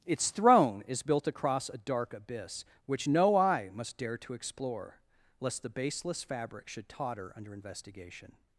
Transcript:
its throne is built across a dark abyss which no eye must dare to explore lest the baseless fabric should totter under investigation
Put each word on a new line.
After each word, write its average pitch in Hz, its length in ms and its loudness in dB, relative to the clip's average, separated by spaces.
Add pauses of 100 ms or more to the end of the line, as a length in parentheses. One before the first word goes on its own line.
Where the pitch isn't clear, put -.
its - 260 0
throne 185 560 6
is 127 160 -4
built 147 240 2
across 139 420 -2
a - 80 -10
dark 120 360 -4
abyss 107 520 -10 (220)
which 135 200 -2
no 180 300 6
eye 175 380 4
must 113 240 -8
dare 117 180 -6
to - 180 -10
explore 117 680 -8 (380)
lest 131 220 -4
the 120 80 -8
baseless 143 540 -6
fabric 117 440 -8
should - 200 -12
totter 117 480 -8
under 104 180 -14
investigation 98 800 -14 (240)